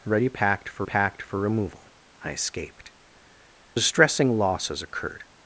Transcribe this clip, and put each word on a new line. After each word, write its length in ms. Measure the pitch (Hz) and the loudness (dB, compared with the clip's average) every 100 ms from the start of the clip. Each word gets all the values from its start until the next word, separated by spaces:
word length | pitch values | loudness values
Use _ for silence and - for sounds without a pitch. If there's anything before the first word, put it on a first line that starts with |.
ready 240 | 107 107 127 | 2 2 2
packed 400 | - 101 98 - | 2 2 2 -4
for 180 | - | -8
packed 400 | 98 104 98 - | 0 2 2 -2
for 180 | - 98 | -6 -2
removal, 420 | 104 110 95 - - _ _ - | 0 0 -2 -8 -20 _ _ -14
I 60 | - | -10
escaped. 600 | - - - 78 - - _ - - - - - _ - | -6 -6 -6 -10 -14 -20 _ -20 -20 -20 -20 -20 _ -8
Distressing 600 | 120 - - 151 - 135 113 | -2 0 4 4 4 2 4
losses 440 | 95 92 - 73 | 2 0 -4 -8
occurred. 420 | - - - - - - | -8 -8 -8 -10 -20 -20